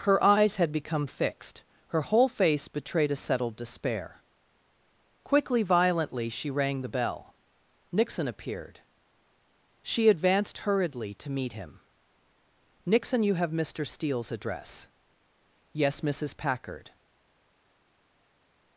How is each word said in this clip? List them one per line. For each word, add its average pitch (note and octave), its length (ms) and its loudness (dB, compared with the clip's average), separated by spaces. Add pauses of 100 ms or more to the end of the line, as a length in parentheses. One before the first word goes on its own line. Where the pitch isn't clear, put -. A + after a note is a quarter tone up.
Her G3 220 4
eyes G3+ 320 6
had E3 160 2
become D3 340 -2
fixed; - 580 -6 (260)
her E3 120 0
whole A#3 300 4
face D#3 380 2
betrayed D3 440 -2
a C#3 40 0
settled A#2+ 380 -2
despair. A2+ 680 -6 (1000)
Quickly, C#4 380 2
violently, E3+ 680 2
she D3 200 -6
rang C#3 300 0
the B2 80 -6
bell. G#2+ 460 -4 (580)
Nixon F3+ 340 0
appeared. G2+ 540 -8 (1040)
She A3 260 4
advanced F#3+ 560 2
hurriedly D3 480 -2
to - 160 -12
meet C3+ 240 -2
him. F2+ 300 -12 (1040)
"Nixon, A#3 360 2
you G3+ 120 2
have E3 180 -2
Mister D#3+ 320 -4
Steele's C3+ 480 -4
address?" G#2 560 -8 (880)
"Yes, C#3+ 280 0
Missus D3 300 -2
Packard." - 600 -6 (1800)